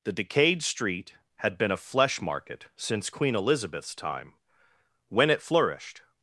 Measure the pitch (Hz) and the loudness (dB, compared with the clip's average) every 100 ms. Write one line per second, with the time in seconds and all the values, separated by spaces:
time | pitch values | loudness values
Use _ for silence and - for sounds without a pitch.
0 | - 95 95 143 156 175 - - 110 90 | -4 -6 -2 4 4 4 -4 -2 -4 -4
1 | - - _ - 107 92 107 92 - 131 | -10 -20 _ -2 -2 0 0 0 0 2
2 | 131 - 87 71 - 62 - - - 110 | 2 2 -4 -6 -8 -16 -16 -12 -4 -4
3 | - - 139 113 101 147 98 73 - - | -4 -2 0 0 2 0 0 -10 -12 -8
4 | 80 67 71 _ _ _ _ _ _ _ | -6 -8 -12 _ _ _ _ _ _ _
5 | _ 120 151 139 - 165 113 71 - - | _ 2 4 2 2 2 2 -2 -14 -18
6 | _ _ | _ _